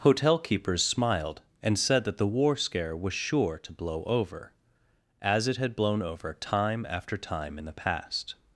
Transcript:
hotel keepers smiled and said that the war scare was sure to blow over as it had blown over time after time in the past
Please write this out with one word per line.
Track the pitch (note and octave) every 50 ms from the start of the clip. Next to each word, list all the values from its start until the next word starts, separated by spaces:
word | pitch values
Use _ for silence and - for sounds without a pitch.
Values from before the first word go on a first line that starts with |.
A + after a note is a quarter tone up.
hotel | - C#3+ C3+ - C#3 D3+ E3 E3
keepers | - - G#2+ F#2+ - - F2+ E2+ -
smiled | - - - A#2+ A#2 G#2+ E2+ D2+ D#2 D#2 - _ _ _ _
and | - A2 G#2+
said | - - - C3+ B2+ G#2+
that | G#2 -
the | - G#2+
war | G2+ G#2+ B2+ C#3+ D3 C#3+
scare | C3+ - - - F#2 E2 D#2+ D#2+
was | E2 F#2 G2 F2+
sure | - - - D#3 D3 A2+ E2+ D#2 D#2+
to | - -
blow | E2 - E2+ E2+ D#2+ D#2+ -
over | - A#2 B2 G#2 F2+ E2 D#2+ - - _ _ _ _ _ _ _ _ _ _ _ _ _ _
as | - G2 G2+ A2 A2
it | B2+ B2+
had | A2 C3 B2 A2
blown | - G#2+ G#2 G#2 G#2+
over | F#2+ E2+ E2 D#2+ - D#2+
time | D#2 _ - - - G2+ G#2 G#2+ A2 A#2 A2+
after | - F2 F2+ - - G#2+ G2
time | - - F#2 D#2 D2+ D2+ D2
in | D2+ D#2
the | D#2
past | D2 - - F#2+ F2 - - - - - - - - _ _ _ _